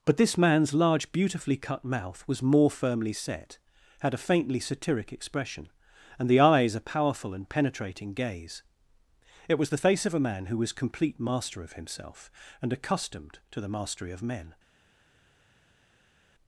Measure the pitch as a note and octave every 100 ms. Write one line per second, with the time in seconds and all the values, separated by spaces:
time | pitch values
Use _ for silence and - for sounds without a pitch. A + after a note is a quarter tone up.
0 | - D3 A3+ - F3 D#3 D3+ D3 E3+ D#3
1 | - E3 F#3+ E3+ - C3+ - C3+ B2+ B2+
2 | F#2 - - C3 C3 D3 D3 - C3 A#2
3 | A2 G#2 - G2 - - _ _ _ _
4 | C#3 C3 - F3 C#3 B2+ - C3+ - B2
5 | G2+ B2+ - D3 B2 - D2+ _ _ _
6 | - - B2 B2+ D3+ D3+ A#2+ A2 - D#3
7 | D3 B2+ A2 F#2+ F#2+ D3+ C#3 - G2+ F#2
8 | G#2 G2 B2 F2+ E2 - _ _ _ _
9 | _ _ _ - - D3+ D3 D3 F#3 G3+
10 | G#3 E3 B2+ F#2+ F#2 A2+ A2+ - A#2+ -
11 | D#3 - A#2 B2 - - E2+ - D#2+ -
12 | D2+ - - - - - B2 B2+ - F#3
13 | - F2+ D2+ - _ - G2+ G#2 G2 -
14 | F2+ F2+ A#2 A#2+ E2 - _ _ _ _
15 | _ _ _ _ _ _ _ _ _ _
16 | _ _ _ _